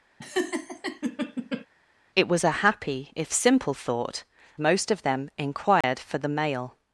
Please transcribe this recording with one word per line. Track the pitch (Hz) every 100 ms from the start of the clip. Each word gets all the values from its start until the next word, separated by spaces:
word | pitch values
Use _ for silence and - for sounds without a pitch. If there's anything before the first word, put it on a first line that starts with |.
| _ _ - 370 - - - - - - 247 - 240 - - - - _ _ _ _
It | - 156
was | 170
a | 170 -
happy, | 202 - - 131 139
if | - 156
simple, | - 247 254 151
thought, | 135 - 120 - - - _ - -
most | 151 190 -
of | 202
them | 143 131 143 -
inquired | 143 139 - 190 131 131
for | - 147
the | 147
mail. | 147 151 131 127 _ _